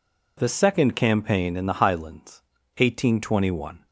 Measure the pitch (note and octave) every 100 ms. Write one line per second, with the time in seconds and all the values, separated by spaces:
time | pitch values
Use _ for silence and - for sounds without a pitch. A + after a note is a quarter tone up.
0 | _ _ _ - B2 - G3 G3 C3+ -
1 | A#2+ G#2+ G#2 G2 F2 F2+ F#2+ F#2 G#2 F2
2 | D#2+ D#2+ - - _ _ _ - B2+ -
3 | B2+ A2+ - G#2 F#2+ E2+ D2+ - _